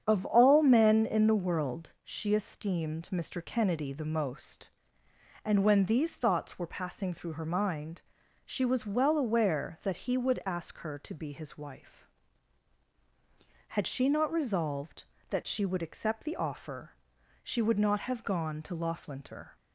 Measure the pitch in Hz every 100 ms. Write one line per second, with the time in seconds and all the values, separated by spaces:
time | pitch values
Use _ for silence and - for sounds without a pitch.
0 | - 208 190 233 254 294 294 233 220 220
1 | 220 220 214 214 180 165 139 135 - _
2 | - - 208 208 - - 208 175 156 156
3 | - 180 160 175 - 233 202 160 139 139
4 | 151 156 143 120 - - - _ _ _
5 | _ _ - - 214 208 202 202 190 233
6 | 320 - 226 175 - - 170 - 185 -
7 | 185 175 170 151 160 180 202 156 151 165
8 | _ _ _ _ - - 254 247 214 208
9 | 277 311 240 226 208 151 131 160 196 175
10 | - 254 254 240 - 175 - - 160 143
11 | - 160 151 139 156 - 147 131 - -
12 | _ _ _ _ _ _ _ _ _ _
13 | _ _ _ _ _ _ _ - 180 -
14 | 254 302 311 330 262 190 156 143 151 -
15 | - _ _ 180 - - 196 180 170 -
16 | 214 220 - - 156 135 - 131 151 _
17 | _ _ _ _ - - 220 202 208 208
18 | - 247 - 180 160 151 - 170 165 165
19 | - 147 - 107 - _ _